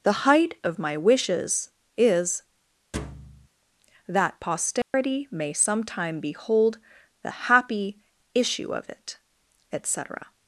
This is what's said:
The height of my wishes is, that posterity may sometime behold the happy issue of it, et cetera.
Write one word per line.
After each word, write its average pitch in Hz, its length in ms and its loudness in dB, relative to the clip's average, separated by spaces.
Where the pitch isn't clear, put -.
The 208 220 0
height 311 380 4
of 170 160 -4
my 151 180 -4
wishes 190 720 2
is, 175 460 2
that 185 300 0
posterity 262 920 -2
may 151 220 -6
sometime 185 680 -2
behold 220 580 0
the - 240 -10
happy 220 500 2
issue - 400 0
of - 140 -8
it, - 300 -14
et - 140 -6
cetera. - 400 -6